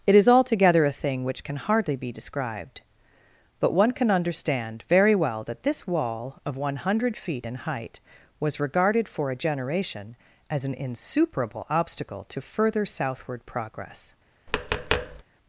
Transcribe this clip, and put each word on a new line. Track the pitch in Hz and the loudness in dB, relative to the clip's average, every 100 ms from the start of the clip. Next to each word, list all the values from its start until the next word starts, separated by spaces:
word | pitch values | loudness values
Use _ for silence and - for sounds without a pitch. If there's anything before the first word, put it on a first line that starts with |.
| - | 8
It | |
is | 202 202 | 8 10
altogether | 247 247 196 185 170 | 6 6 4 6 6
a | 147 | 4
thing | - 143 131 | 0 -4 -2
which | 127 131 | -2 -4
can | - 143 | -6 -6
hardly | - 220 214 | 0 0 0
be | 135 127 | -4 -6
described; | 117 - 143 123 107 82 - _ _ _ _ _ _ _ _ | -4 -4 -4 -6 -6 -10 -16 _ _ _ _ _ _ _ _
but | 151 | 2
one | 170 226 | 4 2
can | 247 233 | 2 2
understand | 185 175 165 - 135 113 110 - | 2 0 -2 -2 -2 -4 -10 2
very | 180 208 | 4 6
well | 202 147 110 | 4 2 -2
that | 110 117 | -6 -4
this | - 302 | 0 0
wall | - 170 120 113 123 - | 0 -2 -2 -4 -8 -8
of | - 131 | -8 -4
one | 143 139 | -4 -2
hundred | 185 220 247 | -2 0 -2
feet | 214 - 127 | -4 -6 -6
in | 117 123 | -6 -8
height | - 127 117 - _ - _ _ | -6 -6 -8 -16 _ -20 _ _
was | 151 - | -2 -2
regarded | 147 180 185 226 214 | 0 2 2 2 -2
for | - 139 | -4 -4
a | 127 | -2
generation | 160 143 127 175 190 104 101 123 _ _ _ | -2 -2 -2 -2 -4 -8 -12 -18 _ _ _
as | 147 | -4
an | 135 | -4
insuperable | 135 135 120 - 294 320 - 117 113 - | -4 -6 -4 -2 0 0 0 -6 -6 -2
obstacle | 156 160 - - 98 - | -2 -2 -6 -6 -10 -8
to | - | -10
further | - - 220 214 202 | -6 0 0 0 -2
southward | - 135 131 - 123 | -2 -2 -4 -10 -10
progress. | - 123 110 - 95 - - - _ _ - - - - - - - - _ _ | -8 -8 -8 -10 -10 -8 -10 -10 _ _ -6 -6 -2 -4 0 -2 -2 -16 _ _